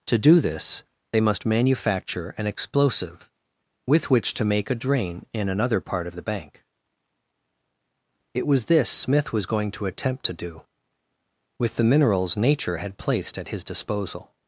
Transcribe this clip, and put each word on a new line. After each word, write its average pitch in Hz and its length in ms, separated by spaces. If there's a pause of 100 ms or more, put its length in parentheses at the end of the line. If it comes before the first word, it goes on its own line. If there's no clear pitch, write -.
To 117 100
do 147 220
this 80 440 (280)
they 110 100
must 107 240
manufacture 107 920
an 107 100
explosive - 800 (600)
with 156 220
which 123 260
to 110 100
make 104 240
a 127 60
drain 117 580
in 104 160
another 104 320
part 87 260
of 85 100
the 87 60
bank. 95 420 (1700)
It 123 100
was 139 200
this 156 240
Smith - 440
was 107 140
going 107 260
to 101 140
attempt 131 380
to 92 80
do, 82 300 (960)
with 117 200
the 120 60
minerals 113 540
Nature 110 400
had 98 200
placed 104 420
at 90 100
his 95 140
disposal. - 680 (180)